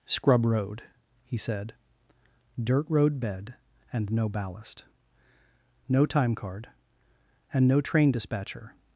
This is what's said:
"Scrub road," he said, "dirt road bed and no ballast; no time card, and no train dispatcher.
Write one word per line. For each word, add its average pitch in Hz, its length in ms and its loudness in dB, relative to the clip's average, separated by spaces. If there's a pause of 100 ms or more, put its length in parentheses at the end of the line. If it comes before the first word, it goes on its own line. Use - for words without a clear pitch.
"Scrub 120 400 2
road," 110 340 -2 (460)
he 120 100 -6
said, 110 360 -6 (840)
"dirt 127 320 0
road 151 300 2
bed 104 360 -6 (360)
and 107 200 -2
no 110 180 0
ballast; 101 560 -8 (1040)
no 131 160 4
time 123 320 0
card, 98 320 -10 (840)
and 131 160 4
no 135 140 4
train 147 300 4
dispatcher. 113 640 -8 (200)